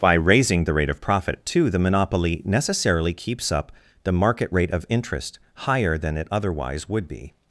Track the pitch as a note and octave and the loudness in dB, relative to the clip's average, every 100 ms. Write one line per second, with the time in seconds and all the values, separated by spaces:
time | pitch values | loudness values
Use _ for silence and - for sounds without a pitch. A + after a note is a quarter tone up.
0 | F#2 E2+ E2 A#2 B2+ F2 E2 D2+ D2 - | 4 4 6 4 4 2 2 0 0 -2
1 | - G2+ - - - F3 D3 F2+ F#2 F#2+ | -2 -2 -2 -6 -2 2 2 2 2 2
2 | G2 F2 F2 E2 - G#2+ D3+ G3 G#2+ E2 | 2 0 0 -2 0 0 0 -2 0 0
3 | E2+ E2+ - A#2+ - D2 - - _ _ | 0 -4 -8 -6 -2 -4 -4 -18 _ _
4 | F#2+ F2+ G#2 A#2+ B2 F2+ E2+ F2 - A2+ | -2 2 2 0 -2 0 0 -2 -2 -2
5 | A#2 C#2 - - _ - - C3 F#2+ D#2+ | -2 -8 -8 -16 _ -10 -4 0 0 0
6 | D#2+ D#2 D#2+ G#2 G2 D#2 B1+ D2 - G#2+ | -2 -4 -4 -4 -2 -4 -6 -8 -6 -6
7 | D#2 C2+ E2 _ _ | -6 -14 -16 _ _